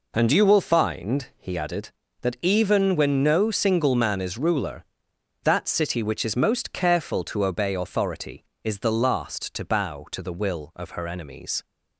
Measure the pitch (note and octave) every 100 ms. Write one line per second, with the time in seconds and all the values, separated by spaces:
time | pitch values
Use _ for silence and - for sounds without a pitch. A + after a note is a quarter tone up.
0 | _ A2+ A2+ D#3+ G3+ G#3 - E3+ G2+ C#2
1 | F2 C#3 - _ - F2 D2+ F2+ - _
2 | _ _ B2 A#2+ F3+ G#3 G3+ G3+ G3 D#3+
3 | C#3+ C#3 C#3+ D#3+ A3 - G3 F3+ C#3+ B2
4 | A2+ F#2+ F#2 G2 D#3+ D#3+ E2+ C2 - _
5 | _ _ _ _ D3+ F#3+ - - D3 A#2
6 | G#2+ A2 A#2 B2 E3 A#3+ - - F3+ F3
7 | - G2+ E2+ G#2 G2 F2+ G2+ F#2+ F2+ -
8 | G2 D#2+ - C2 _ _ A2 G2+ A#2 A2+
9 | B2+ G2+ C#2+ - - - F#2 G#2+ F#2 D2
10 | D2+ - F2 F2 G2+ E2+ D2+ - F2 -
11 | E2+ F2+ D2 C2+ - - _ _ _